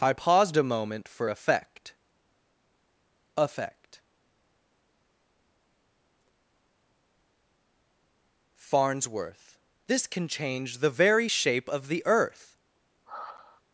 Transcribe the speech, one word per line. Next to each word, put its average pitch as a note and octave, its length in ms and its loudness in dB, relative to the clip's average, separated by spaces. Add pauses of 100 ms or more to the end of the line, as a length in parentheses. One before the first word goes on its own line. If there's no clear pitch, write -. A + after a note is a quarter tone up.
I C3 100 4
paused F3 440 4
a D3+ 80 4
moment A2 460 -4
for A2+ 200 -4
effect - 680 -2 (1400)
effect. - 680 -4 (4000)
"Farnsworth, C3+ 1040 -4 (300)
this B3+ 180 -2
can F3 220 -6
change C3 500 -6
the C#3+ 140 0
very G#3+ 380 4
shape B2+ 420 0
of C#3 180 -6
the D#3+ 180 -4
Earth!" - 460 0 (1200)